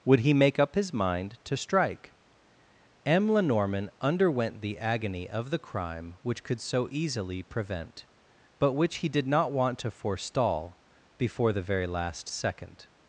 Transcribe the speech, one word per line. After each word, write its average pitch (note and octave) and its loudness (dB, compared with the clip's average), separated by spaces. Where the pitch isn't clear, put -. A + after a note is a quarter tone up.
Would B2+ 8
he C#3+ 4
make C#3 6
up C#3+ 2
his G3 -2
mind G2 -2
to - -4
strike? C3+ -2
M. F#3 2
Lenormand G#2 2
underwent C3+ 0
the G#2 -4
agony A2 -4
of A#2 -6
the D#3 -4
crime E2+ -8
which A#2+ -6
could B2 -4
so B2+ -2
easily A#2+ -4
prevent, F#2+ -8
but C#3 2
which D#3+ 0
he E3+ -2
did C3+ 0
not C#3+ 2
want B2+ 0
to A2+ -4
forestall F#2 -2
before A#2 0
the G2+ 0
very F#2 0
last F2 -6
second. - -8